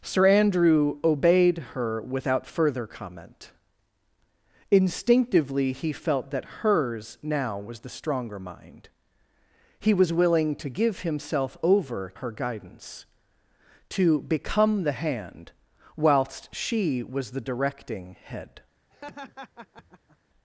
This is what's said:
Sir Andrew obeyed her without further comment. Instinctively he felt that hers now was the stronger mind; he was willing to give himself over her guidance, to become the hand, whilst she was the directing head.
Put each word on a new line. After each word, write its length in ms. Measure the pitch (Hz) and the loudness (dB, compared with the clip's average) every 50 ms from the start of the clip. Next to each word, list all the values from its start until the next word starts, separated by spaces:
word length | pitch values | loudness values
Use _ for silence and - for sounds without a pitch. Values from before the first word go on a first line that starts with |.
| - | -12
Sir 220 | - - 185 190 | -4 0 4 6
Andrew 720 | 190 196 208 208 208 180 180 170 165 160 151 147 147 147 - - | 6 6 6 4 4 4 4 6 6 6 6 4 2 0 0 0
obeyed 560 | 165 156 139 151 170 180 185 180 180 165 165 131 - - | 0 2 4 4 4 6 6 6 4 2 0 -8 -10 -6
her 280 | 135 120 113 110 110 | -4 -4 -2 -4 -4
without 460 | - 127 131 131 - 139 131 127 - | -6 -6 -6 -4 -2 0 -2 -2 -2
further 400 | - - - 160 151 123 127 113 | -6 -2 0 0 0 0 -2 -8
comment. 640 | - - - 104 90 92 87 85 - - _ - - _ _ _ _ _ _ _ _ _ _ _ _ _ _ _ _ _ _ _ _ _ _ _ _ | -10 -10 -12 -12 -12 -12 -14 -18 -18 -20 _ -20 -20 _ _ _ _ _ _ _ _ _ _ _ _ _ _ _ _ _ _ _ _ _ _ _ _
Instinctively 1000 | 202 196 185 180 - - - - 240 254 247 247 - 170 143 131 135 139 135 131 127 | 4 4 4 4 0 -2 2 4 4 4 4 4 2 2 2 2 -2 0 0 0 -2
he 200 | - - 160 143 | -4 -4 -6 -6
felt 380 | - - 165 147 135 - - | -4 -4 -2 -2 -2 -4 -4
that 300 | 143 127 - - - - | -6 -6 -6 -8 -16 -4
hers 560 | - 214 208 175 139 120 117 110 104 - - _ | 0 2 2 2 0 -2 -4 -8 -10 -14 -18 _
now 380 | - 151 151 143 135 117 101 101 | -4 -4 -2 -2 -2 -4 -6 -6
was 220 | 104 104 120 113 | -8 -10 -14 -14
the 80 | - 123 | -14 -14
stronger 500 | - - - 160 143 127 123 110 104 98 | -14 -8 -6 -4 -4 -4 -4 -8 -10 -10
mind; 500 | 95 92 85 80 85 85 - - - - _ _ _ _ _ _ _ _ _ _ _ _ _ _ _ _ _ _ | -10 -12 -12 -14 -18 -20 -20 -20 -20 -20 _ _ _ _ _ _ _ _ _ _ _ _ _ _ _ _ _ _
he 140 | - 214 208 | 0 2 4
was 180 | 175 190 151 | 4 4 2
willing 440 | 165 165 180 170 170 160 156 151 147 | 4 2 4 4 4 2 2 0 -4
to 140 | - - 139 | -4 -6 -8
give 320 | 120 160 226 233 190 - | -2 0 0 0 -2 -2
himself 540 | - 170 151 147 - - - 139 135 131 - - | -4 -4 -4 -4 -4 -4 -2 -2 -2 -4 -6 -2
over 500 | - 175 190 208 160 123 123 98 95 90 - | 4 4 4 4 2 -2 -6 -6 -8 -8 -10
her 180 | - - 120 | -8 -8 -8
guidance, 760 | 110 - 135 123 117 107 85 90 92 - - - - - - _ _ _ _ _ _ _ _ _ _ _ _ _ _ _ _ _ | -6 -4 -6 -4 -6 -8 -12 -16 -18 -18 -18 -18 -18 -18 -20 _ _ _ _ _ _ _ _ _ _ _ _ _ _ _ _ _
to 320 | - - 185 170 156 143 | -2 2 4 4 4 2
become 600 | 131 131 160 151 - - - 208 214 214 214 208 175 | 0 -2 -4 -4 -2 -2 2 2 2 2 2 0 -2
the 100 | 151 131 | -2 -4
hand, 580 | 110 156 156 135 113 92 87 - - 85 - _ _ _ _ _ _ _ - _ | -2 -4 -4 -4 -4 -8 -12 -14 -18 -20 -20 _ _ _ _ _ _ _ -20 _
whilst 500 | - 151 156 143 135 135 - - - - - - | 2 4 4 4 4 2 0 -6 -18 -18 -14 -12
she 480 | - - - 233 226 202 160 131 123 117 | -10 -6 -4 -2 -2 0 0 -2 -2 -4
was 280 | - 127 139 131 107 | -4 -6 -6 -6 -4
the 100 | 117 135 | -8 -8
directing 720 | 113 135 123 120 139 139 - - - - 113 95 90 90 90 _ _ | -6 -4 -4 -2 -2 -2 -4 -6 -10 -10 -8 -8 -8 -12 -16 _ _
head. 380 | - 120 202 - - _ - _ _ _ _ _ _ _ _ 294 294 - 285 277 262 _ 277 262 _ _ 240 214 _ _ - _ _ - _ _ _ 151 _ _ _ _ _ | -12 -10 -10 -10 -12 _ -20 _ _ _ _ _ _ _ _ -18 -16 -14 -16 -16 -16 _ -18 -18 _ _ -20 -20 _ _ -20 _ _ -20 _ _ _ _ _ _ _ _ _